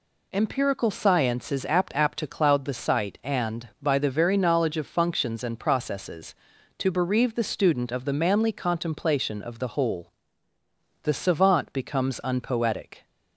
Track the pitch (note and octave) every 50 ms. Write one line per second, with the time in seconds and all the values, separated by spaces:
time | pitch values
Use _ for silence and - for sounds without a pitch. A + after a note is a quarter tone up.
0 | _ _ _ _ _ _ - G3 G#3+ G#3+ - - C#4 C#4 C4+ - - G#3+ - -
1 | - G#3 F3+ E3+ C#3 B2 A#2+ B2 - - C#3 C3+ B2 - D3 F3+ G3 - - C#3+
2 | D3+ D3 - - D#3+ - - - D#3 D3 C#3+ C#3 C3+ C#3+ B2+ - - - C3+ A#2+
3 | G#2+ G2+ - - - C#3+ C#3+ B2+ A#2 A2 A2 A#2 A2+ A2 _ _ C#3 C#3+ C#3 C#3
4 | C#3 C#3 B2+ D3+ E3 F3+ G3+ G3+ F#3 E3+ E3+ E3+ E3 D#3+ D3+ D#3 C#3+ - - F3
5 | E3+ F3 E3+ - - B2 A2+ A2+ - A#2 A#2 - - E3 C#3 B2+ - - G#2 F#2+
6 | - - F2 E2 D#2+ - - _ _ _ _ _ _ _ _ _ - F#3+ E3 F3+
7 | F3 F3 G#3 A3 B3 A#3+ - - G#3+ - - - G3+ F3+ D3 A#2+ B2 A#2+ B2 B2+
8 | B2+ C#3+ C#3 D3 E3 F3+ G3+ G#3+ A3 A3+ G#3+ - - F3+ F3 E3 - E3 D3+ -
9 | - E3 D3+ C3 - - G#2+ G#2 - A#2+ A2+ A#2 B2+ A#2 - D3 C3+ A#2 G2 F2
10 | E2+ _ _ _ _ _ _ _ _ _ _ _ _ _ _ _ _ _ _ _
11 | _ D3+ D3 - - F#3 E3 C#3+ F#3 F#3+ F3+ D3 - - _ C#3 B2 - - C3+
12 | B2+ C3+ B2+ - - C3 B2+ B2+ - - C3 A#2 A#2 A2+ G#2 F2 D2 _ - -
13 | _ _ _ _ _ _ _